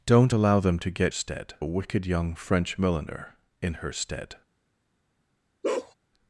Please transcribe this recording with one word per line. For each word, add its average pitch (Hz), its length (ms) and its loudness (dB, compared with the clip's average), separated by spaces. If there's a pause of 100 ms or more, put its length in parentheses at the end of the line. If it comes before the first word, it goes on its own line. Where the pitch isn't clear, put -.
Don't 123 280 6
allow 104 300 4
them 90 200 2
to 92 100 -4
get - 240 0
stead - 480 -10
a 76 80 -4
wicked 92 400 -4
young 85 280 -2
French - 440 -2
milliner 87 560 -2 (260)
in 85 140 -4
her 76 180 -8
stead.' - 440 -10 (1900)